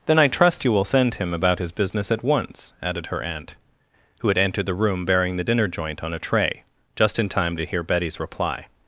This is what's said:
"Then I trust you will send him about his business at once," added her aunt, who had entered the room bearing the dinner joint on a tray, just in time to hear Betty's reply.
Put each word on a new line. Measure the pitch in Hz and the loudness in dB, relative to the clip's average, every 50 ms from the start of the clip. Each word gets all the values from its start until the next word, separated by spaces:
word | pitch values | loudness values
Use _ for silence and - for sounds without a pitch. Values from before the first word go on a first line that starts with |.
| _ | _
"Then | - 156 | 4 4
I | 160 151 | 4 4
trust | 135 - - 175 175 - - - | 4 4 4 4 4 4 2 2
you | 127 | 4
will | 110 101 90 | 4 4 2
send | - - 131 127 123 - | 4 2 2 2 2 0
him | - 95 87 85 | -2 -4 -2 -2
about | 82 90 92 90 - | 0 2 2 2 2
his | 92 82 | -2 -6
business | - - 101 92 - 107 101 - | -2 -2 -2 0 0 -2 0 0
at | 113 107 - | -2 0 0
once," | 131 147 123 - - - - - - _ _ | 0 0 0 -2 -4 -10 -12 -12 -12 _ _
added | - 90 87 85 80 | -8 -6 -6 -6 -6
her | - 90 80 | -6 -6 -6
aunt, | 64 85 82 78 76 - - _ _ _ _ _ _ _ _ _ _ _ _ | -6 -6 -8 -8 -10 -14 -18 _ _ _ _ _ _ _ _ _ _ _ _
who | _ - 107 | _ 0 0
had | 98 | 2
entered | 95 98 95 - - 92 | 4 2 2 2 -2 -2
the | 92 90 | -2 -2
room | 92 110 104 95 90 90 | 0 0 0 0 0 0
bearing | 87 92 92 92 90 92 | 2 2 2 2 0 -2
the | 90 | -2
dinner | 87 98 117 120 110 | -2 0 0 0 0
joint | 92 - - 80 78 76 - - | 0 -2 -4 -6 -6 -6 -6 -6
on | 82 82 | -6 -6
a | 82 | -6
tray, | - - - 110 92 - - - _ _ _ _ _ _ _ | -4 -2 0 2 2 0 -2 -6 _ _ _ _ _ _ _
just | - 110 107 - - | 2 2 2 4 0
in | 107 95 | -2 0
time | - 101 87 85 85 | 0 0 0 0 -2
to | 82 82 | -4 -4
hear | - - 87 | -4 -4 -6
Betty's | 82 - 92 87 87 80 - - | -2 0 0 0 0 -2 -4 -6
reply. | 80 - - - 92 82 67 64 - _ _ _ _ | -8 -10 -4 -4 -2 -2 -2 -6 -10 _ _ _ _